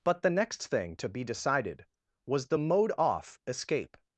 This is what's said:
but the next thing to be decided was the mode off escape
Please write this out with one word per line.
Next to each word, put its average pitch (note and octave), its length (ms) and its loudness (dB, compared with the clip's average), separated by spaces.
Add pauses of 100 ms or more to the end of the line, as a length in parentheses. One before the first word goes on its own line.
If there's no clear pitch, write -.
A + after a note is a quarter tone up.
but F3 180 4
the F#3+ 80 4
next F#3+ 380 0
thing F2 300 -2
to A#2+ 120 -4
be B2 140 -6
decided A#2 640 -2 (400)
was C3 220 -2
the D#3+ 100 2
mode E3+ 420 2
off C3 500 0
escape B2 500 -4 (200)